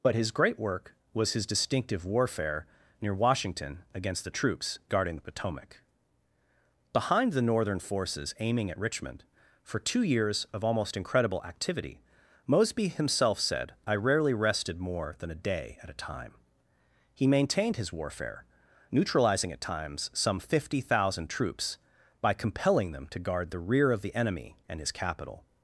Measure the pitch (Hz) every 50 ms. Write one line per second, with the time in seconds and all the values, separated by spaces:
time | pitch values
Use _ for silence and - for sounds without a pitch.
0 | - 131 110 117 113 110 - - 160 220 - - 110 101 92 92 _ - _ _
1 | _ _ _ 110 110 104 - 113 104 - 104 - - - 135 131 - - 107 85
2 | 85 92 104 120 127 120 - - 80 78 76 78 80 _ _ _ _ _ _ _
3 | - 104 98 95 113 123 135 - - 98 82 - 73 69 71 87 - _ - 95
4 | 92 98 90 - - 92 - - - 123 90 - - - - - _ _ - 95
5 | 95 87 82 73 - - - - - 98 78 65 - _ - - _ _ _ _
6 | _ _ _ _ _ _ _ _ _ _ _ _ _ _ _ _ _ _ - 120
7 | - - 175 214 262 247 160 131 120 117 113 113 110 104 98 90 - - 101 98
8 | 92 90 - 71 71 - - - 110 117 117 120 107 92 80 - 101 113 - -
9 | - 65 64 - - _ _ _ _ _ _ _ _ - - 107 - - - 247
10 | 240 175 131 117 110 104 104 - - _ - 101 110 113 113 110 104 - - 101
11 | 90 - - 131 123 - 92 87 - 87 - _ - - 175 143 - 67 - -
12 | _ _ _ _ _ _ _ _ _ - 139 180 220 220 - - 214 175 - -
13 | 151 139 - - 131 113 101 - - - 85 62 62 - - _ _ 107 107 101
14 | 104 131 143 156 151 143 123 104 107 107 104 - - - 85 85 90 90 90 85
15 | 78 73 78 - - 82 80 80 - 101 95 82 65 55 - - - - - -
16 | - - 71 64 60 53 - _ _ _ _ _ _ _ _ _ _ _ _ _
17 | _ _ _ - 135 135 139 139 139 139 - 190 208 233 208 - 101 82 - 80
18 | 78 69 - - 65 57 50 - - _ _ _ _ _ _ _ _ _ - 135
19 | - - - 151 120 107 98 95 - 90 71 - - - 87 78 78 73 71 73
20 | - - _ - - 117 98 92 - - 160 151 - - - 135 123 - 123 107
21 | 98 98 95 87 82 80 - - - 85 - - - - - _ _ _ _ _
22 | _ _ _ _ - 107 98 - - 107 - - - 190 202 143 98 87 76 67
23 | 69 - - 92 87 95 90 90 90 80 92 87 85 95 123 139 143 135 120 101
24 | 98 101 - 117 120 110 90 78 58 - - _ _ - 82 80 73 - - -
25 | - 87 82 - 73 64 50 - - _ _ _